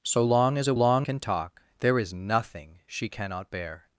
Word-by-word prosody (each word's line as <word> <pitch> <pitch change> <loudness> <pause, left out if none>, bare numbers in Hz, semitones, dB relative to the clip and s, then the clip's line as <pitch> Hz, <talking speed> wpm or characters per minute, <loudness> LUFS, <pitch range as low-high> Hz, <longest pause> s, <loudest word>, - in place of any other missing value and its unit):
So 120 - +3
long 125 +3 +4
as 140 0 0
a 135 - +4
long 125 +3 +4
can 135 -1 -3
talk, - - -4 0.2
there 125 0 +3
is 100 -6 -4
nothing 90 -4 -4
she - - -6
cannot 95 -1 -8
bear. 85 -4 -9
120 Hz, 195 wpm, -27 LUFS, 90-125 Hz, 0.2 s, long